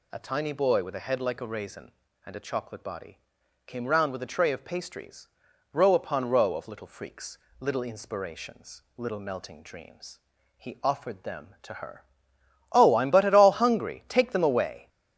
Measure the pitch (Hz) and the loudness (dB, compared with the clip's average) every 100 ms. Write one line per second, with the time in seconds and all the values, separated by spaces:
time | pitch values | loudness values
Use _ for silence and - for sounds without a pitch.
0 | _ - - 135 151 135 135 110 90 92 | _ -14 -6 -4 -4 -2 2 2 0 -8
1 | 127 131 127 123 117 110 101 - 62 _ | -6 -4 -4 -4 -8 -6 -8 -12 -20 _
2 | _ _ - 101 - 117 - 101 98 85 | _ _ -14 -14 -6 -8 -8 -12 -10 -10
3 | - - _ _ _ _ - 123 123 156 | -14 -20 _ _ _ _ -14 -10 -2 0
4 | 151 127 120 - 170 131 - 180 - - | 0 -4 -8 0 0 0 -6 -8 -8 -14
5 | - - - _ _ _ _ 139 196 175 | -14 -20 -20 _ _ _ _ 2 4 4
6 | - 139 127 127 101 80 95 107 95 - | 2 -4 2 2 2 0 -8 -16 -16 -12
7 | 85 - - - _ _ 131 131 123 107 | -12 -12 -16 -16 _ _ -4 -4 -6 -10
8 | - 104 92 80 - - - - _ - | -10 -8 -8 -10 -14 -16 -20 -20 _ -8
9 | 120 104 98 92 - 76 80 87 80 - | -6 -6 -6 -8 -10 -18 -16 -16 -18 -20
10 | - - _ _ _ _ 127 - 139 139 | -20 -20 _ _ _ _ -14 -2 -2 -2
11 | 127 95 107 80 82 - - 98 - - | -8 -10 -10 -10 -14 -20 -16 -12 -12 -14
12 | _ _ _ _ _ _ _ - 208 113 | _ _ _ _ _ _ _ 6 6 6
13 | 131 180 196 202 196 - 240 220 101 71 | 6 4 8 8 8 8 2 2 -2 -8
14 | _ 240 240 190 160 120 85 60 - _ | _ 0 2 2 2 2 0 -6 -20 _
15 | _ | _